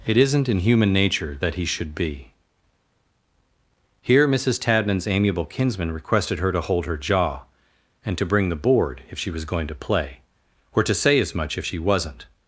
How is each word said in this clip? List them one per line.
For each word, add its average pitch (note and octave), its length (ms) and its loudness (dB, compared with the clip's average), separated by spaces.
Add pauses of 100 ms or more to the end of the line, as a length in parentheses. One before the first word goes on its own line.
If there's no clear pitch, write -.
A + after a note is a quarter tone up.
It A2 140 2
isn't C3+ 320 4
in F#2+ 120 2
human A2 300 4
nature F#2 500 0
that E2+ 140 -2
he F2+ 100 -2
should D#2+ 280 -6
be." D2+ 380 -6 (1700)
Here C#3 260 4
Missus C3 300 0
Tadman's G#2 480 0
amiable G2 400 0
kinsman F#2+ 460 -2
requested F2 480 -2
her F#2 120 0
to F2 100 0
hold F2+ 260 -2
her D#2+ 100 -4
jaw, D#2+ 440 0 (600)
and F#2+ 140 -4
to G2 80 -2
bring F#2+ 240 0
the E2+ 60 -2
board E2 540 0
if F2 100 -12
she - 100 -6
was D#2+ 160 -6
going D#2+ 220 -4
to C#2+ 80 -8
play, D2+ 460 -4 (520)
or A2+ 100 4
to G#2 120 0
say C#3+ 240 4
as F#2+ 160 -2
much D#2 200 -4
if E2+ 120 -6
she F2 140 -6
wasn't. F2 480 -2 (200)